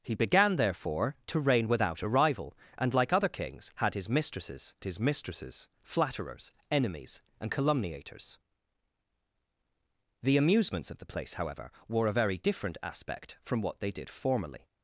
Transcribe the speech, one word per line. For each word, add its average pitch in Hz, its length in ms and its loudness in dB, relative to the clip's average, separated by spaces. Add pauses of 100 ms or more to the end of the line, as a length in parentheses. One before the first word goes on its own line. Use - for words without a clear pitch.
He 117 120 -2
began 190 400 4
therefore 101 600 0 (120)
to - 120 0
reign 127 280 4
without 107 340 2
a 110 60 -2
rival, 120 480 2 (220)
and 127 160 2
like 127 200 4
other 185 160 2
kings 69 460 -8
had 107 180 0
his 92 160 -4
mistresses 104 720 -2
his 90 160 -6
mistresses, 104 680 -4 (160)
flatterers, 104 720 -4 (180)
enemies, 95 500 -2 (200)
and 107 100 -6
calumniators. 117 880 -2 (1800)
The 135 140 4
amusements 151 540 4
of - 80 -10
the - 140 -14
place, 73 220 -4
however, 71 360 -6 (180)
wore 113 180 2
a 107 60 2
very 101 260 2
different 101 440 -2
aspect - 600 -8
from 117 180 0
what 92 200 -4
they 101 100 -2
did 73 180 -10
formerly. 95 580 -2 (160)